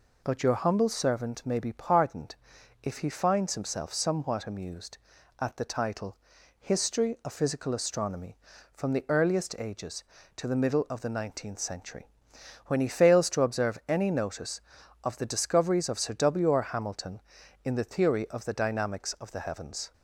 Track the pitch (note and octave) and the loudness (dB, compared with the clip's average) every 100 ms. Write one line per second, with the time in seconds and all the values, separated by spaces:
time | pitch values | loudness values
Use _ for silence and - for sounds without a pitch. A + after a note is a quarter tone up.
0 | _ _ - C3 C3 A#2 E3+ G3 A3+ - | _ _ -4 2 2 4 2 2 2 2
1 | C3+ A#2+ A#2+ A#2 B2 A#2+ A#2 - - F3 | 0 0 -4 -6 -2 -2 -2 -8 2 4
2 | D3+ F2 D2+ - - - - _ C3+ - | 4 -2 -12 -16 -20 -20 -20 _ -8 -4
3 | D3+ - F3+ G3+ F#3+ - G2 G2+ D#2+ - | -6 0 2 2 0 -4 -6 -6 -6 -2
4 | E3 D#3+ C#3+ A2+ A2 G2+ F2+ F2 - - | -2 -2 -2 -4 -4 -8 -8 -10 -14 -20
5 | _ - _ _ C3 - A#2+ - A#2 - | _ -20 _ _ -6 -4 -6 -2 -4 -4
6 | A#2+ - _ _ _ _ - G3 - - | -10 -12 _ _ _ _ -2 0 0 0
7 | A3+ A#3 - - D3 C#3+ C#3 A#2+ - - | 0 0 -8 -2 -2 -2 -4 -4 -4 -2
8 | G#2 F2+ F2+ - - - - - C3+ C3 | -4 -4 -10 -16 -20 -20 -20 -6 -2 -2
9 | - D3+ E3+ F#3 - - A2+ G2+ E2 - | 2 2 4 2 -2 -8 -8 -8 -10 -12
10 | _ - - - B2 C3 C3 D3 - B2 | _ -20 -20 -8 -2 2 4 2 0 -4
11 | A#2 A2+ G#2+ - A2 F#2 - F2+ - - | -4 -4 -6 -8 -10 -8 -8 -8 -12 -16
12 | - _ _ - - - - C3+ C3 - | -18 _ _ -20 -20 -20 -2 0 0 8
13 | E3+ F3+ E3 - C3 B2 A#2+ G2 - E3 | 8 10 6 2 2 2 0 0 -2 0
14 | G3 D3+ G2+ - E2+ - _ - - _ | 2 0 -2 -4 -10 -10 _ -20 -20 _
15 | B2 - A#2+ A#2 - E3+ E3+ F3+ E3 A2+ | -8 -4 -4 -2 4 4 4 0 0 -4
16 | - A2 C#3+ F3 E3+ C#3 A2+ A#2 G#2+ G2 | -4 2 2 4 4 4 2 -4 -4 -6
17 | F#2+ G2 _ - - _ C3+ B2 A2+ - | -10 -12 _ -20 -20 _ -2 -2 -2 2
18 | F3+ A2+ G#2+ A#2 - G#2+ A2 A2 G#2 G2 | 4 4 -2 -6 -6 0 0 0 -2 -4
19 | - - A2+ F#2+ F2 E2 D#2+ - - _ | -8 -10 -10 -8 -8 -8 -10 -10 -12 _